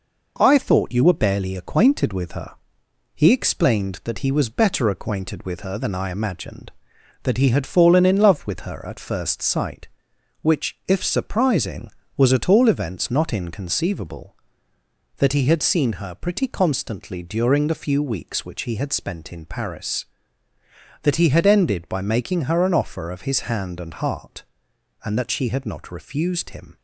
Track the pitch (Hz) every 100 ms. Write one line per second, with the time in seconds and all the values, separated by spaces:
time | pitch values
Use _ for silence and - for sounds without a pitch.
0 | _ _ _ - 220 285 - 135 87 117
1 | 151 170 101 98 95 92 - 151 247 285
2 | 123 92 87 87 - - _ _ _ _
3 | _ - 151 262 - - 156 107 98 95
4 | - 110 135 139 117 - 214 - 113 98
5 | - 98 92 92 92 87 95 101 127 92
6 | 95 90 107 87 - - - - _ _
7 | _ _ - 117 135 127 139 180 170 180
8 | 185 196 208 175 - 90 - 82 90 -
9 | - 98 85 - - 165 101 - - _
10 | _ _ _ _ 151 151 - - - 190
11 | - - - 214 262 190 98 76 - _
12 | _ - 131 127 - 208 254 127 85 90
13 | - 131 160 104 87 - 90 - 175 165
14 | 82 71 - _ _ _ _ _ _ _
15 | _ _ 135 143 127 160 - 175 127 95
16 | 95 87 - 180 262 - 175 139 - 101
17 | - 90 87 107 120 143 151 156 - 139
18 | 147 95 - - 90 - - 110 143 -
19 | - 85 - 87 80 - 104 82 - -
20 | - _ _ _ _ _ _ _ - -
21 | 151 143 165 156 190 208 160 92 - 95
22 | 98 117 - 180 131 170 185 170 - -
23 | 85 90 139 135 - 113 95 87 82 -
24 | 147 80 - - _ _ _ _ _ _
25 | 110 107 120 - 127 127 117 78 - 87
26 | - 143 175 175 - 80 - 78